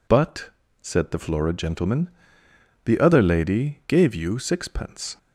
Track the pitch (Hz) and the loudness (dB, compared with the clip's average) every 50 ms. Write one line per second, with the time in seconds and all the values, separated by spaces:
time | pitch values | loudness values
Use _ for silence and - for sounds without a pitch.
0 | _ _ 107 131 156 - _ - - - _ _ _ _ _ _ _ - - 87 | _ _ 2 2 2 -2 _ -18 -18 -18 _ _ _ _ _ _ _ -4 -2 -2
1 | 80 - - 82 - - 78 76 78 82 85 90 - 80 80 - 87 90 117 147 | -2 -2 -6 -8 -6 -4 -4 -2 -2 -2 -2 -4 -4 -6 -4 -4 -2 -2 -2 -2
2 | 175 - _ _ _ _ _ _ _ _ _ _ _ _ _ _ _ 117 113 - | -4 -6 _ _ _ _ _ _ _ _ _ _ _ _ _ _ _ 0 2 4
3 | 110 110 165 139 104 85 85 82 82 85 95 113 135 151 143 _ _ - - 170 | 4 6 6 6 6 4 4 2 2 0 0 -2 -2 -4 -8 _ _ 0 2 2
4 | 185 131 95 82 82 87 107 131 - - 175 180 - - _ - - - - - | 2 2 0 -4 -4 -4 -4 -6 -4 -6 -6 -6 -6 -10 _ -10 -10 -10 -14 -14
5 | - - - _ _ _ | -14 -14 -14 _ _ _